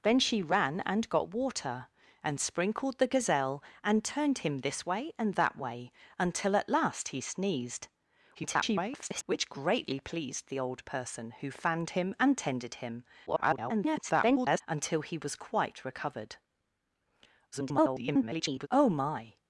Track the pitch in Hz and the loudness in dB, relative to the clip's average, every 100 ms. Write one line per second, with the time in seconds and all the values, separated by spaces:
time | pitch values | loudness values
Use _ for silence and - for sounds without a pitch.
0 | 208 254 - 220 156 190 139 165 - 202 | 6 4 4 0 2 2 2 0 0 0
1 | 226 - - 214 262 - 135 123 - _ | 2 0 0 -2 -2 -2 -4 -6 -10 _
2 | - _ 151 139 - - 190 220 269 - | -20 _ -4 -2 -2 0 0 0 -2 0
3 | 254 262 233 147 135 143 - - 208 214 | 2 2 4 2 2 -4 -10 -6 2 2
4 | - 285 294 262 160 143 139 - - 190 | 2 0 0 2 0 0 -2 -4 -4 -4
5 | 302 - 220 175 170 - 131 120 123 _ | -4 -2 0 2 2 0 -8 -8 -12 _
6 | - - 180 - 196 202 - 294 262 - | -18 -2 0 2 2 2 4 2 2 -2
7 | - 135 - - 196 147 120 - - _ | -8 -6 -6 -4 -2 -2 -4 -8 -14 _
8 | _ _ _ - - - - 196 196 285 | _ _ _ -10 -2 0 2 0 0 -6
9 | - - - - - 139 143 226 - 135 | -8 -8 -4 -2 -2 -2 0 0 -2 -6
10 | - 170 131 - - 135 127 127 - 135 | -4 -6 -6 -8 -6 -4 -4 -6 -6 -6
11 | 123 - 113 - 139 - 175 165 165 185 | -6 -10 -12 -8 -10 -2 -2 0 -2 -2
12 | 180 - 262 262 147 127 120 - 123 120 | -2 2 4 4 2 -2 -4 -8 -8 -10
13 | - - - - - 151 117 214 294 311 | -12 -16 -4 0 2 0 0 0 2 -2
14 | - 156 226 262 247 170 - 156 - 160 | 2 4 6 4 4 0 0 -4 0 -2
15 | 143 165 143 - - 214 151 - 131 - | -2 -6 -6 -6 -2 0 0 -2 -10 -4
16 | 147 120 107 - _ _ _ _ _ _ | -6 -6 -10 -14 _ _ _ _ _ _
17 | _ _ _ _ _ - 135 151 320 131 | _ _ _ _ _ -6 -2 2 2 2
18 | - 208 220 165 160 131 143 269 277 151 | 0 2 2 -2 -2 -4 2 4 4 4
19 | 139 139 113 _ | 0 -4 -8 _